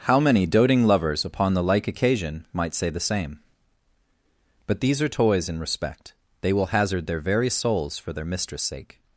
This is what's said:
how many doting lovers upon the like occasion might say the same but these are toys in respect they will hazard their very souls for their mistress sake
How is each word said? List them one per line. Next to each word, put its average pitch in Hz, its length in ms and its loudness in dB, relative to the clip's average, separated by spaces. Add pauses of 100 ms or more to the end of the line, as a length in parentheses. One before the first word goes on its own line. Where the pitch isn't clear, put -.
how 127 140 4
many 120 280 4
doting 120 400 4
lovers 80 380 2
upon 95 280 0
the 92 80 2
like 95 260 2
occasion 92 640 -2
might 85 220 -4
say 87 160 -2
the 80 100 -6
same 82 400 -4 (1300)
but 101 160 -2
these 135 180 0
are 151 80 0
toys 104 400 2
in 82 120 -6
respect - 560 -8 (260)
they 95 100 0
will 98 160 2
hazard 95 380 0
their 82 140 -4
very 104 320 0
souls 92 480 -2
for - 120 -10
their 78 140 -8
mistress - 380 -6
sake - 400 -10 (160)